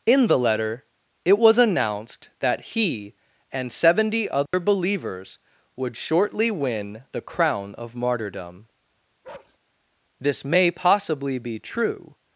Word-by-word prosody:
In 255 +2 +6
the - - +4
letter, 110 +1 0 0.4
it 195 +3 +6
was 225 0 +7
announced 115 - +1
that - - 0
he 135 - -2 0.4
and 130 -2 -5
seventy 215 - +3
other 145 +6 0
believers 180 - -2 0.4
would 125 -2 -5
shortly 205 - +1
win 115 - -4
the - - -5
crown 100 0 -1
of 120 0 -11
martyrdom. 110 -6 -5 1.5
This 140 +1 -1
may 175 +4 +4
possibly 165 -7 +1
be 115 -3 -7
true - - -4
140 Hz, 115 wpm, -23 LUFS, -, 1.5 s, was